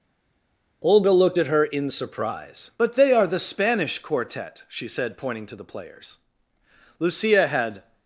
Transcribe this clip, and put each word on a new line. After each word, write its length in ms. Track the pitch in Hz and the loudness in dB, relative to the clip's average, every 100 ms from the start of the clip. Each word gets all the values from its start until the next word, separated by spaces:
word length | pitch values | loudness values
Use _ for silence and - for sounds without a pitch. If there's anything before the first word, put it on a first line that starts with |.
| _ _ _ _ _ _ _ _ | _ _ _ _ _ _ _ _
Olga 300 | 160 208 196 | 4 4 6
looked 260 | 185 180 175 | 4 4 2
at 120 | 139 | 2
her 180 | 151 151 | 2 0
in 240 | 147 143 | -2 -4
surprise. 840 | - 117 - 110 87 78 - - - | -6 -8 -6 -6 -6 -14 -16 -18 -4
"But 160 | 226 | -2
they 180 | 233 277 | 4 4
are 140 | 240 185 | 4 2
the 140 | 175 | 0
Spanish 580 | - - 208 233 143 - | -2 0 -2 0 -2 -6
Quartet!" 640 | - 143 113 131 85 - - | -4 -4 -4 -8 -10 -16 -14
she 180 | - 120 | -12 -8
said 320 | - 123 - | -4 -6 -6
pointing 300 | 131 113 104 | -8 -8 -10
to 80 | |
the 100 | 104 | -14
players. 540 | 98 104 82 - - - _ _ _ _ _ _ _ _ | -14 -14 -14 -18 -20 -20 _ _ _ _ _ _ _ _
Lucia 480 | 170 - 220 202 151 | -2 0 4 4 4
had 360 | 139 113 101 _ _ | 0 -2 -8 _ _